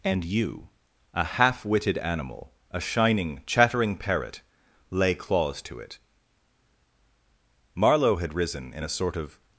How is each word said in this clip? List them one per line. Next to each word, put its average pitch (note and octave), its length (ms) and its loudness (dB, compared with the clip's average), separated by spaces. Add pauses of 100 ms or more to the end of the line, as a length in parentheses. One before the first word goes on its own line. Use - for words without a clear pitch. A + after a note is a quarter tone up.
And F#2+ 220 0
you, F#2+ 420 -2 (460)
a E2+ 100 0
half B2 400 0
witted G#2 360 2
animal, D2 540 -6 (180)
a F2+ 80 -4
shining, G2 680 0
chattering A#2 520 4
parrot, D2+ 440 -4 (480)
lay F#2 240 2
claws E2 500 0
to B1+ 140 -12
it!" G1+ 220 -16 (1800)
Marlowe A#2+ 420 4
had E2 180 -4
risen D2 380 -4
in D2 120 -8
a D2+ 60 -6
sort F2 260 -4
of D#2 240 -8 (200)